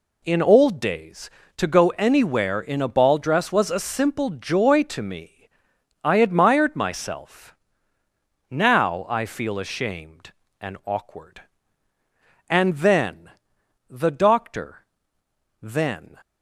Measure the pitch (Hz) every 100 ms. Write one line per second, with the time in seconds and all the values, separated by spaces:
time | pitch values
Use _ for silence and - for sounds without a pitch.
0 | _ _ - 170 156 226 285 156 110 82
1 | 80 - - _ _ - 165 175 175 -
2 | 214 285 208 123 95 101 - 143 135 131
3 | 131 147 151 160 170 190 185 180 - -
4 | 285 277 269 139 - 175 233 294 294 -
5 | 101 87 82 _ _ _ _ _ _ _
6 | 147 196 226 170 185 285 302 156 95 90
7 | - 71 73 - - _ _ _ _ _
8 | _ _ _ _ _ 131 226 226 101 87
9 | - 117 110 - 113 101 95 - 120 90
10 | 80 80 - _ _ _ 98 95 - 101
11 | - - 80 - _ _ _ _ _ _
12 | _ _ _ _ _ 175 185 147 185 185
13 | 104 80 85 _ _ _ _ _ _ 127
14 | 165 139 202 226 - 107 73 - _ _
15 | _ _ _ _ _ _ 110 131 156 87
16 | 80 - _ _